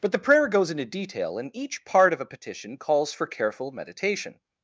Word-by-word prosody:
But 205 - 0
the - - +1
prayer 290 +2 +6
goes 195 -7 +2
into 145 -5 -5
detail 190 +8 -6
and 275 - -8
each 265 +4 -8
part 185 -3 +6
of - - -6
a - - -6
petition 135 0 -13
calls 150 -1 +1
for - - -4
careful 120 +6 -4
meditation. 195 +8 -5
185 Hz, 205 wpm, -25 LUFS, 145-205 Hz, -, prayer